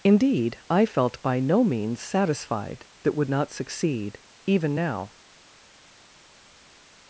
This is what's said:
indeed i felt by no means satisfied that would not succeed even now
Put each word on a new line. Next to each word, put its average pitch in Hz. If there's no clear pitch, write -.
indeed 196
i 196
felt 127
by 127
no 165
means 117
satisfied 135
that -
would 143
not 139
succeed 127
even 160
now 123